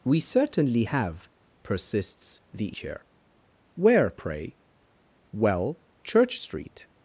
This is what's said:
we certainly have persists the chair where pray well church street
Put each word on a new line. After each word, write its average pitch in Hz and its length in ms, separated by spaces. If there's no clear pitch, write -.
we 143 160
certainly 151 640
have 104 460
persists - 760
the 98 240
chair - 340
where 180 340
pray 80 480
well 104 480
church 247 360
street - 480